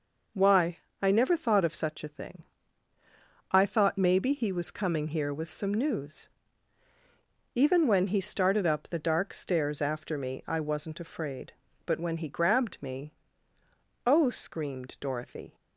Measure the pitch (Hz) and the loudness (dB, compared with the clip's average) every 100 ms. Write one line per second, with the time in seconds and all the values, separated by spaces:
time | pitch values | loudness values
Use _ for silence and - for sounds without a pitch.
0 | _ _ _ 190 196 190 170 170 _ _ | _ _ _ 2 6 6 2 -4 _ _
1 | 196 208 254 339 - 208 170 - 156 - | 2 4 4 2 2 2 2 -2 -6 -4
2 | 156 - 95 - - _ _ _ _ _ | -12 -8 -10 -12 -20 _ _ _ _ _
3 | _ _ _ _ _ 185 196 226 202 - | _ _ _ _ _ 2 4 4 2 4
4 | 180 185 247 277 208 180 170 - 190 160 | 2 4 2 0 -2 -2 -4 -4 -2 0
5 | 151 156 147 143 165 - 202 208 294 185 | -2 -2 -2 -4 -8 -4 -2 0 -2 -2
6 | 143 - - _ _ _ _ _ _ _ | -6 -14 -20 _ _ _ _ _ _ _
7 | _ _ _ _ _ 240 285 359 285 196 | _ _ _ _ _ 0 4 4 4 2
8 | 180 196 - - 185 202 175 151 - 165 | 2 -2 -2 0 0 2 0 0 -4 -4
9 | 170 160 202 - - 175 147 147 147 156 | 0 0 -2 -8 -2 0 0 -2 -2 -4
10 | - 151 131 131 - 160 151 151 160 156 | -6 -4 -4 -6 -4 -4 -2 -4 -4 -10
11 | 165 - 151 131 - _ _ _ - 160 | -10 -6 -6 -6 -12 _ _ _ -4 -2
12 | 170 165 156 - 170 240 233 - 135 131 | -2 -4 -6 0 2 2 0 -6 -8 -8
13 | 151 _ _ _ _ _ _ _ _ _ | -10 _ _ _ _ _ _ _ _ _
14 | - 311 269 - - 165 147 131 127 - | 2 4 2 -2 -8 -6 -4 -6 -10 -8
15 | 139 127 123 - - _ _ | -6 -6 -6 -12 -12 _ _